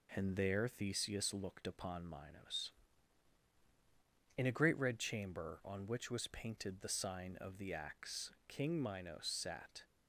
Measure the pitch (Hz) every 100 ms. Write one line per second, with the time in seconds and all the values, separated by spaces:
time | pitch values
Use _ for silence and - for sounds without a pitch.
0 | - - 98 95 95 98 123 - 101 95
1 | - 101 - 101 95 - 95 - 92 87
2 | 87 73 73 - - - - - - _
3 | _ _ - - _ _ - _ - -
4 | _ _ _ - 127 120 156 143 131 117
5 | - 110 98 87 80 82 - 98 98 120
6 | - 120 - - 113 113 101 95 - -
7 | 98 92 92 92 95 92 95 80 73 -
8 | - - - - - - 143 170 120 95
9 | 90 78 - - 92 73 - - - _